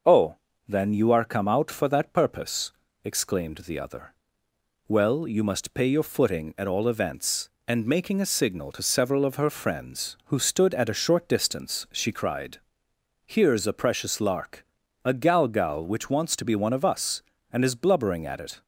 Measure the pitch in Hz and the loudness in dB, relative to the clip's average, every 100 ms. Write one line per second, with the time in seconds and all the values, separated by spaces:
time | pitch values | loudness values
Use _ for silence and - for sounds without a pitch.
0 | - 156 80 - _ _ - 101 101 104 | 8 8 6 -4 _ _ -4 -2 0 2
1 | 110 117 113 113 101 123 160 - 143 143 | 4 4 4 -2 2 2 0 -2 0 0
2 | - - 143 - - - - _ _ _ | 0 0 0 -2 -8 -6 -8 _ _ _
3 | 104 - - 95 80 76 - 73 67 62 | -6 -6 -2 -2 -4 -10 -8 -8 -8 -12
4 | - _ _ _ _ _ _ _ _ 107 | -16 _ _ _ _ _ _ _ _ 4
5 | 104 143 165 107 104 92 - - 127 147 | 4 2 -2 0 0 -2 -6 -2 2 2
6 | 151 - 120 85 78 - 98 92 117 110 | 0 2 2 2 -6 -6 -2 0 0 0
7 | 90 65 - - - _ - 120 110 165 | -2 -2 -4 -4 -8 _ -4 -2 0 -2
8 | - 196 190 - 123 90 71 - - - | 0 -4 -2 0 0 -2 -10 -6 -2 0
9 | 127 139 139 131 147 - 220 - 127 131 | 2 0 0 0 -2 -2 -4 -4 -8 -10
10 | - - _ 139 - - 190 151 113 104 | -10 -12 _ -2 0 2 2 2 -2 0
11 | - 170 - 120 - 76 67 - - - | 2 2 2 0 0 -4 -8 -10 -8 -4
12 | 123 - 92 71 65 - _ _ _ _ | -4 -2 -4 -4 -8 -14 _ _ _ _
13 | _ _ _ 220 180 113 101 - 127 107 | _ _ _ 2 4 4 0 0 0 0
14 | 98 - 101 90 - - _ _ _ _ | -6 -2 -2 -2 -8 -18 _ _ _ _
15 | 127 131 160 175 131 107 82 73 85 110 | -4 0 2 2 2 0 0 -2 -4 -4
16 | - 143 165 - 95 107 107 131 175 - | -2 -2 -2 -4 -2 0 0 0 0 0
17 | - - _ _ _ 120 127 127 185 180 | -6 -6 _ _ _ 0 0 0 2 2
18 | 107 85 76 67 - - | 2 -2 -6 -8 -10 -16